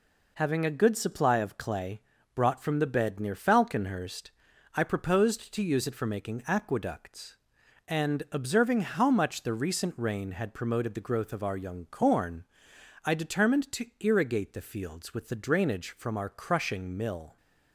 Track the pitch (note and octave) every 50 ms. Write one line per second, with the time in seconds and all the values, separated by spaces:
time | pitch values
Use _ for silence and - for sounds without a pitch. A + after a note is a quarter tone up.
0 | _ _ _ _ _ _ _ - D#3 D3 D#3 E3 D#3+ D#3 D3+ C3+ G#3 A#3 G#3+ -
1 | - F#3 - - D#3 B2+ B2 A#2 G#2+ G2+ - - - A#2 G#2+ F#2+ F#2 F#2 G#2 A2
2 | _ _ _ _ _ _ _ B2+ B2 B2 C3 - - D#3 D3 D3 D#3 D3 B2+ B2+
3 | A2+ G#2+ G2 G2+ G#2+ G2+ G2 - - F#3+ G#3+ A#3+ A3+ - - A2+ G2 F#2+ G2 F#2
4 | F#2 F#2 - - - - _ _ _ _ _ _ _ _ - D3+ D#3+ - - D#3+
5 | - D#3+ F3+ F#3+ G#3 A#3 G#3 - - - - G#3+ G#3 F3 C#3+ B2+ A#2+ C#3+ B2 -
6 | B2+ A2 G#2 G2+ _ - A2 B2 - - F3+ G#3 - - C#3 A2+ F#2+ F#2+ D2 -
7 | - - _ - - - - _ _ _ _ _ _ _ _ _ _ - E3 D#3
8 | D3+ D3 D3 C#3 - _ - C3+ B2+ B2+ D#3 A3 A#3+ A3+ B3 A3+ F3 - - D#3+
9 | A#3+ C#4 C4 G#3 D#3 D3 - - _ B2 A2+ A2 C3+ F3+ F3+ - - C3 - -
10 | A#2 A2+ G#2 G2+ G2 G2 F#2 F2 A#2 G#2 _ - B2 A#2 A#2 A#2 A#2 A2+ G2+ A2
11 | G2 - B2 A2+ G#2+ - - G2+ G#2 G2+ G2 F#2+ F#2 F#2 F2+ F2+ E2+ _ - -
12 | A3+ C#4 B3 C#3 F#2 E2+ E2+ E2 E2+ _ _ _ _ - - - - - - -
13 | - D3+ E3 D#3+ E3 - - - G#3 A3+ C4+ D4 C4+ - - - A#3+ - _ _
14 | - G#3+ A3 G3+ D#3 A#2+ A#2 G#2+ G2 - - G#2+ - - - G#2 F#2+ E2+ D#2 E2
15 | - - - A#2 - - B2 G#2+ - B2+ D3+ F#3 G3 D3 G2+ F2+ F2+ - - _
16 | - A#2+ A2 G#2 G2 G2 _ - - - F3 D#3+ - - G#2+ F#2+ F#2 F#2 F#2 F#2+
17 | A2+ A2+ F#2+ E2+ D#2+ D#2 - _ _ _ _ _ _ _